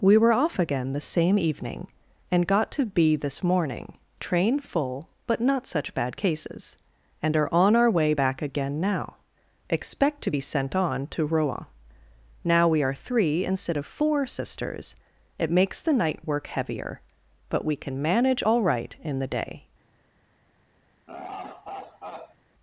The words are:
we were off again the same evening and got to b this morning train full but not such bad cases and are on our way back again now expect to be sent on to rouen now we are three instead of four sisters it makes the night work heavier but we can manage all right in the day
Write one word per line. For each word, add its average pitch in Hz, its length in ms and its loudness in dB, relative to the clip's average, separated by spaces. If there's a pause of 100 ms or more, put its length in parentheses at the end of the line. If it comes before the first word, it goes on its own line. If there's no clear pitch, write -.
we 196 160 8
were 226 160 6
off 269 240 2
again 135 360 0
the 147 80 -2
same 180 360 4
evening - 520 -2 (420)
and 175 160 4
got 202 240 2
to 262 160 -2
b 160 280 2
this 143 280 -4
morning 175 560 -2 (200)
train 202 400 0
full 143 480 -4 (200)
but 226 120 0
not 254 280 0
such - 260 -4
bad 123 240 -4
cases - 580 -4 (460)
and 156 160 0
are 151 160 0
on 185 220 6
our 240 140 4
way 156 260 2
back 135 280 0
again 139 380 -4
now 180 380 -4 (520)
expect - 520 0
to 180 100 -2
be 143 100 0
sent 139 360 -2
on 143 320 0
to - 180 -2
rouen 151 400 0 (800)
now 170 240 4
we 156 140 2
are 135 120 0
three 180 480 0
instead 175 360 -2
of 143 80 -6
four 294 400 0
sisters - 720 -6 (420)
it 160 100 0
makes 180 320 2
the 311 140 2
night 170 320 0
work 147 220 -2
heavier - 520 -6 (480)
but - 160 -2
we 151 100 0
can 135 280 -6
manage 247 400 2
all 226 220 2
right 127 380 -2
in 139 180 -2
the 135 100 -2
day - 400 -6 (3000)